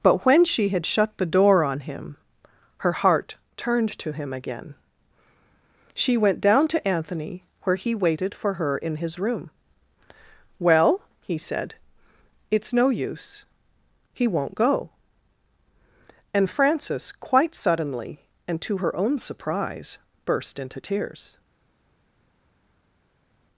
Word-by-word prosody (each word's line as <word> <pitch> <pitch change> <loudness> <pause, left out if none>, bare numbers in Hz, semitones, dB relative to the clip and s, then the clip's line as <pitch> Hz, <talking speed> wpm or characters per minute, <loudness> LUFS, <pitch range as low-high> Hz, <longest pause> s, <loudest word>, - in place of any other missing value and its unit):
But - - +5
when 295 +7 +8
she 220 -12 +1
had 180 -4 -1
shut 215 +3 +1
the 185 - 0
door 185 +1 +6
on 140 -1 -2
him 145 +1 -10 0.6
her - - +1
heart - - +2 0.2
turned 240 -2 0
to 155 - -6
him 145 -3 -6
again. 130 +3 -9 1.2
She 250 - +2
went 210 -4 +3
down 220 +10 +5
to 315 -9 -2
Anthony 175 -1 -3 0.2
where 185 -1 +2
he 230 +5 -2
waited 185 0 0
for 200 -2 -2
her 145 -6 -1
in 160 0 -4
his 165 +2 -5
room. 225 +6 -3 1.1
"Well?" 175 - +5 0.2
he - - -4
said. - - -5 0.8
"It's 215 +3 0
no 250 +2 +5
use. - - -3 0.7
He 245 - +1
won't 160 -10 -2
go." 245 +6 +1 1.4
And 195 -2 +3
Frances, 285 +2 +1
quite 290 +6 +2
suddenly 150 - -2 0.3
and 165 -2 -3
to 205 +2 -2
her 185 - -2
own 225 +11 +1
surprise, - - -5 0.3
burst 450 - -2
into 130 -1 -8
tears. 200 0 -6
190 Hz, 125 wpm, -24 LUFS, 160-235 Hz, 1.4 s, when